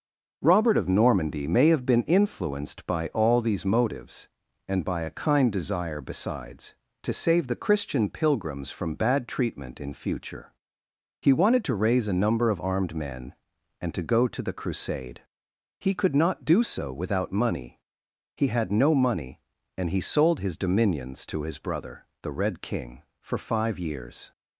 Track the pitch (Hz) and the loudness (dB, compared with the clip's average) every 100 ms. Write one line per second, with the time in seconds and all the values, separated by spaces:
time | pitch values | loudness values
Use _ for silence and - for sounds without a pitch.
0 | _ _ _ _ 143 190 160 147 85 95 | _ _ _ _ 4 4 4 2 4 6
1 | 120 104 78 73 71 101 156 156 123 117 | 6 4 2 -2 0 4 4 4 4 2
2 | 113 180 202 - 82 69 73 - - 85 | 4 2 2 -2 -4 -4 -6 -8 -4 -4
3 | 82 - 110 120 113 98 95 113 120 64 | -2 0 2 2 2 0 2 2 0 -4
4 | 62 - - _ _ _ - 95 85 85 | -12 -16 -18 _ _ _ -4 -2 0 -2
5 | 80 - 156 147 123 95 85 92 85 76 | -4 -4 0 2 2 0 -2 -4 -4 -6
6 | 67 - - 73 60 - - _ _ _ | -8 -8 -6 -8 -10 -16 -18 _ _ _
7 | - 110 - 170 127 117 - 202 - 135 | -6 -2 0 0 0 -6 0 0 0 0
8 | 104 - 156 131 80 71 67 - 85 - | 0 0 0 0 -2 -6 -10 -6 -6 -2
9 | 113 139 120 - 120 - 65 - 71 67 | 0 0 -2 -2 -2 -2 -12 -8 -8 -6
10 | - 80 - 65 - _ _ _ _ _ | -4 -4 -6 -14 -14 _ _ _ _ _
11 | _ _ 143 135 202 254 170 101 110 123 | _ _ 2 4 4 2 0 0 2 2
12 | 107 92 104 113 117 92 92 95 92 80 | 2 0 2 2 0 0 -2 0 -2 -2
13 | 71 64 64 - _ _ _ _ 87 92 | -6 -6 -10 -16 _ _ _ _ -6 -4
14 | 85 117 123 - 104 - 95 80 - 73 | 0 2 2 -2 -8 -6 -6 -6 -6 -6
15 | 64 - _ _ _ _ _ _ 196 190 | -6 -14 _ _ _ _ _ _ -2 2
16 | 180 139 170 - 127 190 240 - 71 65 | 2 4 2 0 4 4 4 -2 -6 -4
17 | 92 95 92 98 117 80 62 _ _ _ | -2 0 0 0 0 0 -6 _ _ _
18 | _ _ _ _ 135 117 110 104 143 147 | _ _ _ _ 0 0 0 2 4 4
19 | 127 95 64 - _ _ _ - 85 92 | 2 0 -6 -14 _ _ _ -4 0 0
20 | - 147 160 160 95 80 92 98 110 78 | 0 2 4 2 -2 -2 0 2 2 0
21 | 64 65 - 80 78 76 90 78 64 - | -4 -10 -6 -4 -4 -6 -6 -6 -8 -16
22 | _ _ 78 71 104 90 - 90 62 64 | _ _ -8 -2 -4 -4 -6 -6 -6 -14
23 | _ _ - 117 - 110 113 87 85 69 | _ _ -8 -8 -4 -2 -2 -2 -4 -6
24 | 60 - - _ _ | -10 -14 -16 _ _